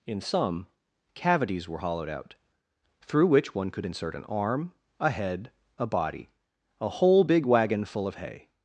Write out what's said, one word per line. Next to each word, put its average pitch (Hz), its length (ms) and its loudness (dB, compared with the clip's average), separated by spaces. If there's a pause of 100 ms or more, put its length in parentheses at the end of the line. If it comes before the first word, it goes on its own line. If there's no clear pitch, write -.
In 104 160 -6
some, 95 460 -2 (460)
cavities 104 540 0
were 80 120 -8
hollowed 85 320 -4
out 73 260 -10 (640)
through 151 260 2
which 139 280 4
one 95 160 -2
could 98 140 -8
insert 85 300 -6
an 73 100 -10
arm, 117 480 -4 (280)
a 151 100 2
head, 95 400 -6 (280)
a 120 80 -2
body, 78 420 -4 (520)
a 110 80 -2
whole 185 360 6
big 160 240 4
wagon 110 380 4
full 98 240 -4
of 95 80 -8
hay. - 320 -14 (160)